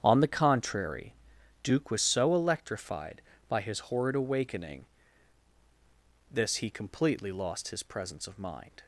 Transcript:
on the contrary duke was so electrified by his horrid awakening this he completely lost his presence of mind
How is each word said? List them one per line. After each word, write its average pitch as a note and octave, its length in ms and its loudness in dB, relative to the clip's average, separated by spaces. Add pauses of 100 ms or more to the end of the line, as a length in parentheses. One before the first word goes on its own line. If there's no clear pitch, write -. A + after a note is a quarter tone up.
on B2 180 8
the D3+ 60 4
contrary G#2+ 840 0 (500)
duke C3 280 2
was G#2+ 100 0
so C3+ 360 4
electrified G#2 840 -2 (280)
by A2+ 120 2
his G2+ 200 -4
horrid B2+ 340 0
awakening B2+ 720 -2 (1500)
this A#2 260 0
he A2+ 120 -4
completely G#2+ 640 -2
lost F#2 380 -6
his - 140 -8
presence F2+ 440 -8
of G2 120 -16
mind F2 320 -10 (160)